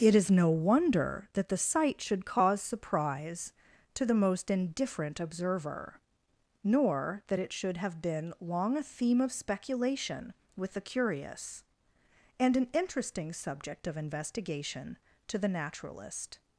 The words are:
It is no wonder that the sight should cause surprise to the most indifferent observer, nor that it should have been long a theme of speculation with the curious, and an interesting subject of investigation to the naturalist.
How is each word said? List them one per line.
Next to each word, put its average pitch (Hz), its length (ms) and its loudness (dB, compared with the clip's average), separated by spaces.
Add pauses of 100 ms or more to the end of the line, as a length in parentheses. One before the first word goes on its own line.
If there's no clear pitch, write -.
It 220 140 8
is 196 160 6
no 175 180 8
wonder 165 840 2
that 196 160 -2
the 190 80 0
sight - 440 2
should 190 240 -2
cause 196 340 2
surprise 156 920 -4 (400)
to - 100 -4
the 233 120 2
most 190 340 2
indifferent 180 720 -2
observer, 170 800 -4 (640)
nor 196 640 2
that 190 120 0
it 185 140 -4
should 185 240 -4
have 170 240 -6
been 165 400 -4
long 180 380 -2
a 302 40 -2
theme 240 380 2
of 262 100 2
speculation 240 1000 -4 (240)
with 185 160 -6
the 202 80 -6
curious, - 840 -4 (760)
and 254 160 6
an 254 160 2
interesting 220 640 -2
subject 147 520 -8
of 160 120 -4
investigation 151 1000 -6 (300)
to 214 100 -4
the 196 120 2
naturalist. - 920 -8 (180)